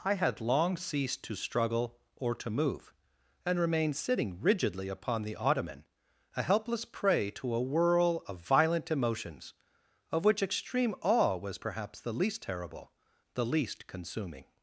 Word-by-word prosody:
I 200 +2 +2
had 180 -9 0
long 155 +10 +2
ceased 145 -8 -2
to 110 - -5
struggle 115 +3 -1 0.2
or 120 -2 -1
to 120 - -7
move, 140 +5 -1 0.5
and 180 0 +2
remained 160 -3 +2
sitting 110 - -1
rigidly 100 - +2
upon 110 +4 -3
the 105 0 -5
ottoman, 75 -2 0 0.5
a - - +1
helpless 225 +3 +1
prey 195 - +2
to 120 +3 -4
a 115 - +1
whirl 170 +5 +3
of 95 -3 -9
violent 160 - +4
emotions, 115 - -2 0.6
of 160 +4 0
which 215 -1 +6
extreme 220 +3 0
awe 200 - +4
was 100 +1 -7
perhaps 105 -1 -7
the 120 -2 -4
least 205 - 0
terrible, 90 -2 -7 0.4
the 120 -2 0
least 145 -1 -1
consuming. 90 -6 -7
130 Hz, 150 wpm, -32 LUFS, 105-175 Hz, 0.6 s, which